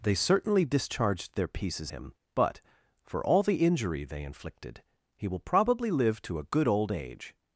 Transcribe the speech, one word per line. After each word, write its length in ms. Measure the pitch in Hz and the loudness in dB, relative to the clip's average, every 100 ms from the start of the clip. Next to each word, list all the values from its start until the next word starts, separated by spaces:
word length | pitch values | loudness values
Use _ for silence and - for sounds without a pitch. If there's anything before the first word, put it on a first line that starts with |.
They 120 | 107 | 2
certainly 500 | 98 - 196 - 202 | 0 2 2 4 2
discharged 680 | 147 139 - - 110 95 - | 2 0 -2 0 0 0 -4
their 120 | - 87 | -4 -4
pieces 440 | - 95 - 73 | -2 -4 -6 -10
him, 240 | 65 - _ _ | -10 -12 _ _
but, 260 | - 113 - _ _ _ _ | 0 0 -2 _ _ _ _
for 240 | _ 80 - | _ -4 2
all 160 | 180 | 2
the 240 | 202 185 170 | 4 2 4
injury 380 | 165 104 76 | 2 0 -4
they 200 | 69 73 | -6 -8
inflicted, 580 | 71 - 82 _ 62 57 _ _ _ _ | -8 -10 -12 _ -14 -14 _ _ _ _
he 120 | 101 | -6
will 120 | 90 | -4
probably 500 | - 185 214 247 233 | 0 2 2 0 0
live 320 | 156 117 110 | 2 2 2
to 140 | - 80 | -6 -6
a 60 | |
good 240 | 73 151 135 | -2 2 4
old 240 | 104 104 | 2 0
age. 440 | 90 65 62 - _ _ | -4 -6 -12 -16 _ _